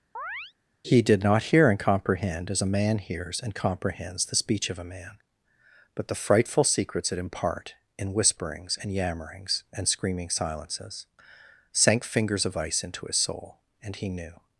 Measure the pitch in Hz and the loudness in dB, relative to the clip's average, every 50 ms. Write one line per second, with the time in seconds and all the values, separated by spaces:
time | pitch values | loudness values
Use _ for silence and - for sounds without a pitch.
0 | _ _ _ 466 571 719 - 1077 1077 - _ _ _ _ _ _ - - 135 123 | _ _ _ -10 -10 -8 -10 -10 -12 -14 _ _ _ _ _ _ 0 6 6 6
1 | 107 117 110 95 98 101 104 110 - - - 160 160 120 101 101 - - 98 98 | 8 6 4 4 4 4 2 2 2 4 6 6 8 6 6 4 2 2 2 2
2 | - - 95 85 104 95 80 85 90 87 98 92 98 95 98 101 104 107 110 104 | 2 0 0 0 -2 -4 -4 -4 -6 -4 -2 0 0 0 2 2 2 2 0 0
3 | 92 - 90 82 87 85 - - - 113 - - - 101 90 - - 98 90 - | -2 -6 -6 -6 -6 -8 -8 -8 -8 -8 -6 -2 -2 -2 -2 0 -4 -4 -4 -4
4 | 90 87 92 92 - - - - - - 110 98 - - 92 90 87 87 90 92 | -10 -10 -4 -6 -6 0 0 -2 0 0 -2 0 0 -6 -6 -8 -10 -12 -12 -14
5 | 92 95 104 _ _ _ _ _ _ _ _ _ _ _ _ _ _ _ _ - | -14 -16 -18 _ _ _ _ _ _ _ _ _ _ _ _ _ _ _ _ -8
6 | - - 107 - - - 104 107 120 - - 151 147 - - - 98 - - 90 | -6 -4 -6 -6 4 6 6 6 6 4 2 4 4 4 2 0 -2 -2 -4 -4
7 | - - - 90 90 87 - - - 87 82 - - - - _ _ _ _ - | -4 -2 -4 -4 -6 -6 -6 -2 -2 -2 -2 -4 -8 -14 -18 _ _ _ _ -6
8 | 101 98 95 107 104 - - - 92 80 76 80 90 87 - - - 104 95 98 | -6 -2 0 4 2 2 2 0 -8 -8 -8 -8 -6 -8 -8 -6 -4 -4 -2 0
9 | 90 87 82 82 80 80 - 95 98 - - - - _ - - 92 - - - | 0 0 -2 -4 -8 -12 -14 -14 -6 -4 -4 -4 -6 _ -8 -2 -2 -2 0 0
10 | - 95 92 90 87 85 - - 90 80 78 78 76 - - - - 101 - - | 0 -2 -2 -2 -4 -4 -4 -2 -2 -2 -4 -6 -8 -10 -10 -10 -10 -12 -12 -14
11 | - _ _ - - - - - - - - _ _ _ - - - - 107 123 | -16 _ _ -20 -20 -20 -20 -20 -20 -20 -20 _ _ _ 0 4 6 6 6 4
12 | - - - 120 110 101 104 98 - 95 - 85 80 82 - - - 87 - - | 0 0 0 0 2 2 0 0 0 0 -2 -2 -4 -2 -2 -4 -4 -6 -10 -10
13 | - - - - - - - - 85 82 - _ _ _ _ _ - 107 95 - | -8 -4 -2 -2 -2 -2 -4 -8 -10 -16 -20 _ _ _ _ _ -10 -10 -8 -6
14 | 110 98 90 87 85 82 87 - _ _ _ | -4 -4 -4 -6 -8 -12 -14 -20 _ _ _